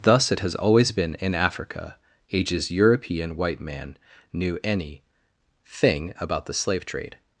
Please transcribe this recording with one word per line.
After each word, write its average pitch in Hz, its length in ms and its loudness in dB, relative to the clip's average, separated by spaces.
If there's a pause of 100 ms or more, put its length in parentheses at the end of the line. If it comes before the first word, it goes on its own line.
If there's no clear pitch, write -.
Thus 113 300 6
it 95 80 0
has 90 160 -4
always 110 360 4
been 82 280 -2
in 95 160 -2
Africa, 82 600 -4 (360)
ages 87 400 -2
European 87 640 2
white 85 260 -4
man 69 360 -10 (360)
knew 87 300 -2
any 85 400 -4 (640)
thing 82 520 0
about 80 280 -4
the 85 60 -8
slave - 320 -4
trade. - 320 -10 (240)